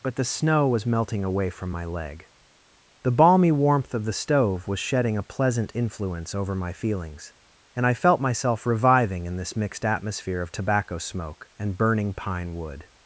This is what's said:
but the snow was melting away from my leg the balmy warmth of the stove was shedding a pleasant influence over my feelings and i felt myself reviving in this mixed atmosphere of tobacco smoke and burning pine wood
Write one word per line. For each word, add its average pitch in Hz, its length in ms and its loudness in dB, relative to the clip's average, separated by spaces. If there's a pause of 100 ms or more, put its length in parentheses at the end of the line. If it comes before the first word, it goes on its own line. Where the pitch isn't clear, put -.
but 127 120 -4
the 131 100 0
snow 156 420 2
was 117 180 2
melting 113 380 0
away 95 260 0
from 90 220 -8
my 85 160 -6
leg 80 440 -8 (720)
the 127 100 0
balmy 170 380 8
warmth 143 440 2
of 110 100 -2
the 107 80 -2
stove 104 560 0
was 98 100 -2
shedding 120 380 0
a 101 80 -2
pleasant 120 500 0
influence 98 640 -4
over 98 180 -2
my 92 200 -4
feelings 90 640 -6 (400)
and 123 100 0
i 123 80 4
felt 160 280 4
myself 123 440 -2
reviving 113 600 4
in 90 100 -4
this 92 180 -8
mixed 107 300 -4
atmosphere 101 560 -4
of 85 100 -6
tobacco 101 460 -2
smoke 80 600 -10
and 101 180 -4
burning 107 380 2
pine 87 400 -6
wood 78 320 -10 (180)